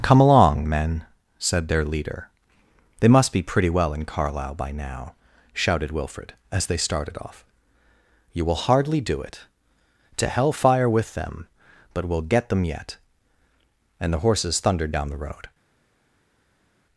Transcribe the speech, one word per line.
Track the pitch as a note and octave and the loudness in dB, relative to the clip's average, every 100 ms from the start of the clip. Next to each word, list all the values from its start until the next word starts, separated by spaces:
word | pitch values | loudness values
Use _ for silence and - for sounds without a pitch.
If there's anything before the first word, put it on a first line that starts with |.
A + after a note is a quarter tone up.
"Come | - C3 | 6 6
along, | C#3 C3+ F2 D2 D2+ | 8 8 8 4 -2
men," | D2+ D#2 D#2+ - _ _ _ | -2 -2 -4 -8 _ _ _
said | - F2+ D#2+ | -2 -2 0
their | D#2+ | -2
leader. | D2+ D2+ D2 - - _ _ _ _ _ _ - | 0 -4 -6 -12 -14 _ _ _ _ _ _ 2
"They | A2+ | 6
must | C3 B2+ | 6 6
be | F#2+ | -2
pretty | F2 - F2+ | -2 0 2
well | F2 D#2+ | 2 0
in | D2 | -2
Carlisle | D2+ - D2 D2 C#2 | -6 -4 -4 -4 -8
by | C#2+ C2+ | -8 -8
now," | D2 C#2 B1+ B1+ _ _ _ _ | -8 -10 -10 -14 _ _ _ _
shouted | - - E2 D2+ | -4 -2 -2 -2
Wilfred, | D#2 C2+ - - - _ | -6 -6 -10 -18 -20 _
as | F#2+ | -4
they | - F2 | -2 -2
started | - D#2+ C#2+ - | -2 -4 -6 -10
off. | - - _ _ _ _ _ _ _ _ _ | -14 -18 _ _ _ _ _ _ _ _ _
"You | E2+ | -4
will | D#2+ E2 | -2 -2
hardly | - C3 C#3+ D#3 | 2 2 2 -4
do | G2+ C#2+ | -2 -6
it." | - - - _ _ _ _ _ _ - | -6 -16 -20 _ _ _ _ _ _ -6
"To | A#2 | -4
hell | - C#3 | 0 -2
fire | - C3 B2+ B2 | 2 2 4 2
with | A2+ A2 | 0 -2
them; | - D#2+ D#2 E2+ _ _ - _ | -8 -8 -10 -16 _ _ -20 _
but | F2 | -8
we'll | E2+ E2+ | -2 -4
get | D#2+ A#2 - | 0 0 2
them | F#2+ | -2
yet"; | F2 C#2+ - - _ _ _ _ _ _ _ _ _ _ | 0 -4 -12 -20 _ _ _ _ _ _ _ _ _ _
and | F2 | -4
the | E2 | 0
horses | A2 G#2 F2 - | 0 0 -2 -2
thundered | G#2+ F2+ D#2 | 0 0 -2
down | D2+ C#2+ | -4 -6
the | C#2+ | -8
road. | C#2+ - - _ _ _ _ _ _ _ _ _ _ _ _ _ _ | -10 -12 -18 _ _ _ _ _ _ _ _ _ _ _ _ _ _